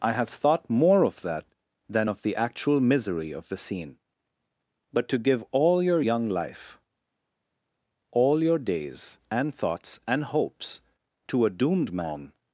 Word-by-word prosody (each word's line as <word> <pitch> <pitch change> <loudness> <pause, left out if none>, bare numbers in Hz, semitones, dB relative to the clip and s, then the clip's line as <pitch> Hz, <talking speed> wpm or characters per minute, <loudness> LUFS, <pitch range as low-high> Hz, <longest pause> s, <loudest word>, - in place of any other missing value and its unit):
I 115 - +1
have 120 0 -1
thought 155 +3 +1
more 180 +11 +6
of - - -3
that 80 -4 -5 0.4
than 110 0 +1
of 105 -2 -4
the 105 - -2
actual 120 +5 +1
misery 105 - +1
of - - -12
the - - -6
scene."" 85 -8 -4 1.0
But - - 0
to 130 - +1
give 125 0 +2
all 170 +6 +4
your 175 -2 +3
young 115 -4 +1
life, 85 -4 -6 1.3
all 135 +6 +4
your 165 +1 +3
days 75 - -5
and 135 +7 0
thoughts - - -5
and 125 +5 +1
hopes 150 +1 -3 0.5
to 125 -3 +2
a 110 - +3
doomed 140 - 0
man 75 -5 -7
120 Hz, 155 wpm, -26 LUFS, 100-150 Hz, 1.3 s, more